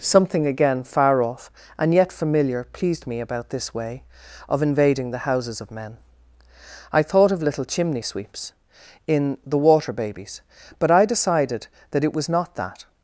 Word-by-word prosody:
Something 190 -5 +4
again 135 -2 +1
far 135 0 +3
off, 120 +1 -5 0.3
and 155 +1 +2
yet 185 +1 +5
familiar, 150 -7 0
pleased 170 +5 -4
me 120 -2 -6
about 120 0 -7
this 130 -4 -5
way 115 +2 -8 0.5
of 140 +1 0
invading 140 -4 +2
the 125 - -6
houses 125 -4 -3
of 110 - -13
men. 110 0 -13 0.9
I 155 - +4
thought 195 +5 +5
of 185 -5 -2
little 145 -3 -2
chimney 160 -3 -2
sweeps, 105 -1 -8 0.5
in 145 -3 0
'The 145 +2 0
Water 155 +1 +5
Babies;' 105 -4 -8 0.4
but 160 - +2
I 180 +4 +8
decided 165 - 0 0.2
that 145 0 0
it 155 - 0
was 155 +1 -3
not 170 0 -1
that. - - -8
140 Hz, 165 wpm, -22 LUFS, 125-160 Hz, 0.9 s, I